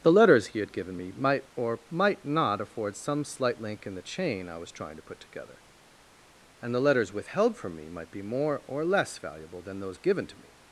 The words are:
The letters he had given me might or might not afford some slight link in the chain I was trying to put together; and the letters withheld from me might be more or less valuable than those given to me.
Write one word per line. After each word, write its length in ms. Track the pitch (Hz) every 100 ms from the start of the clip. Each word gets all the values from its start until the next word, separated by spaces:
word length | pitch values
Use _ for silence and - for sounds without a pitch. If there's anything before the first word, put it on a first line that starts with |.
The 80 | 170
letters 360 | 190 220 131 -
he 120 | 107
had 140 | 101
given 240 | - 90 92
me 160 | 92
might 320 | 110 135 139 - -
or 240 | 117 117 -
might 340 | 165 202 156
not 380 | 143 156 131 101
afford 340 | 104 - 104 104
some 300 | - 147 143
slight 360 | - 123 113
link 240 | 110 104
in 120 | 104 92
the 60 |
chain 460 | - - 180 98 90
I 100 | 85
was 120 | 85
trying 260 | - 80 78
to 60 |
put 160 | - 92
together; 460 | - - - - - - - - - - - - - -
and 100 | 123
the 80 | 123
letters 320 | 143 127 104
withheld 440 | 101 - 180 240 214
from 180 | 95
me 140 | 80 78
might 240 | 87 80
be 100 | 101
more 400 | 101 123 151 143 -
or 160 | 135
less 340 | 165 196 131 -
valuable 420 | 80 78 78 90
than 200 | 90 98
those 180 | 98 90
given 300 | 175 185 101
to 100 | -
me. 200 | - - -